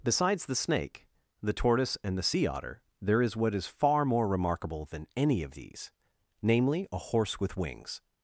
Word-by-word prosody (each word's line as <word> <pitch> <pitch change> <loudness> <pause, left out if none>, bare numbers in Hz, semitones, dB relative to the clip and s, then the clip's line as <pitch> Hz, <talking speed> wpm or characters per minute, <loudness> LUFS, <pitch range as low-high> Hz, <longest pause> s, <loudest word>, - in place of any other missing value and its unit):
Besides 180 - +2
the 130 - -3
snake, - - -1 0.4
the 105 0 0
tortoise, 120 +3 +2
and 95 -1 -2
the 95 - -3
sea - - +3
otter, - - -8 0.2
there 105 +5 +3
is 115 -3 +1
what 110 -1 +1
is 95 -3 -3
far 150 0 +3
more 115 -4 +2
remarkable 85 -4 -2
than 80 0 -11
any 130 - +2
of 70 0 -12
these, 70 - -13 0.5
namely, 130 - +3
a - - -5
horse 110 -4 -1
with 95 0 -3
wings. 75 -9 -6
110 Hz, 180 wpm, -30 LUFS, 95-130 Hz, 0.5 s, sea